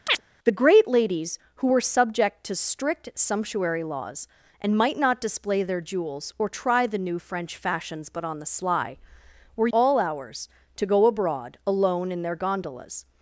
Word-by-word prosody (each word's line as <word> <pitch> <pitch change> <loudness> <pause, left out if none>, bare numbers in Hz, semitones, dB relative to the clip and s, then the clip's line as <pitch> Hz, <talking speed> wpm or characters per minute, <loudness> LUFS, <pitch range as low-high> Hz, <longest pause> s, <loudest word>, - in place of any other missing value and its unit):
The 235 - +5
great 310 - +7
ladies, 185 -9 +1 0.2
who 265 - -1
were 255 -1 +4
subject 235 -3 +3
to 195 - -5
strict 295 - 0
sumptuary 200 -6 0
laws, 145 -5 -7 0.4
and 205 +1 +1
might 235 +8 +2
not 255 -3 +2
display 205 -3 -1
their 180 -2 -4
jewels 155 -5 -6
or 215 -1 0
try 245 +3 +1
the 215 -3 -4
new 180 -2 -4
French 175 -1 -8
fashions 165 -4 -5
but 170 -1 -9
on 160 -2 -6
the 150 - -14
sly, 180 +1 -1 0.6
were 225 0 +1
all 255 +4 +5
hours 140 -8 -4 0.3
to 205 - -1
go 205 +2 +5
abroad 165 - -1
alone 190 -2 0
in 175 -1 -5
their 170 0 -4
gondolas. 165 - -6
195 Hz, 165 wpm, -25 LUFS, 170-230 Hz, 0.6 s, great